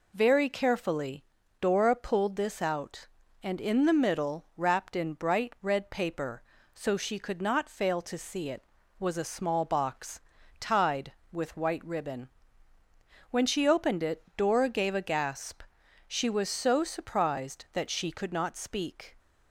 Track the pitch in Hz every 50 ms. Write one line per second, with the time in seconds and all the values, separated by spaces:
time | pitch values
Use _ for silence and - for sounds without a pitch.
0 | _ _ - 190 220 233 269 285 285 262 - - 262 254 240 233 - 185 160 151
1 | 143 135 135 143 _ _ _ _ _ _ _ _ - 185 180 196 214 233 247 247
2 | - - 233 202 196 202 196 196 202 214 - - 185 160 156 147 143 - - -
3 | - - _ _ - _ _ _ - 196 185 - 107 208 214 254 285 320 330 302
4 | 262 208 165 156 147 143 147 170 _ _ _ - 170 175 175 190 - - - 180
5 | 165 160 156 _ 170 165 175 214 247 233 - _ - 196 202 202 202 _ - -
6 | 185 165 - - 143 127 117 120 _ _ _ - _ _ _ - - 220 202 190
7 | - - 214 202 - - 196 170 190 208 247 294 302 - - - 208 185 180 175
8 | 170 - 180 160 - - - 190 160 139 127 - _ _ _ _ _ _ _ -
9 | 190 180 165 170 156 - - - 190 170 165 165 160 - 165 147 139 131 - _
10 | - - - - _ - _ _ - - - - - - 226 208 185 160 143 139
11 | 131 - - _ _ _ - 170 160 156 - 160 160 160 170 160 - 165 170 160
12 | 143 147 131 123 123 131 _ _ _ _ _ - - _ - _ _ _ _ _
13 | _ _ - - - _ - 247 254 254 - 294 285 285 320 339 - 302 208 170
14 | 160 156 165 - _ _ _ - 202 202 220 240 262 254 226 220 190 196 190 196
15 | 185 - 160 151 147 139 135 - - - - _ - _ _ _ _ _ _ -
16 | _ _ - - - 240 202 208 196 - - - - 254 240 294 330 - - -
17 | - - - 208 175 156 143 139 135 139 - - - _ - 185 156 - - -
18 | - 165 - - 202 185 175 165 170 175 - - - - - 208 175 - _ -
19 | - - - - _ _ _ _ _ _